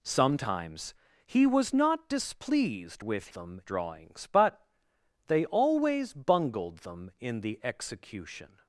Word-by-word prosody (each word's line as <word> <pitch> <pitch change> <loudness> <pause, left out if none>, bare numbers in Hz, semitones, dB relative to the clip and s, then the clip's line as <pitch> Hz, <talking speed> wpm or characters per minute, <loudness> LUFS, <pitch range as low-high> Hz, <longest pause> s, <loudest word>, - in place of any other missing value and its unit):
Sometimes 100 - 0 0.3
he 260 +3 +5
was 270 -2 +3
not 315 +3 +3
displeased 255 - -2
with 105 -4 -5
them 90 +1 -14
drawings, 85 -4 -8
but 210 +1 +5 0.6
they 160 +1 +3
always 290 - +2
bungled 135 - 0
them 90 +1 -14
in 120 -2 -6
the 110 +1 -6
execution. - - -9
135 Hz, 110 wpm, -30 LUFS, -, 0.6 s, he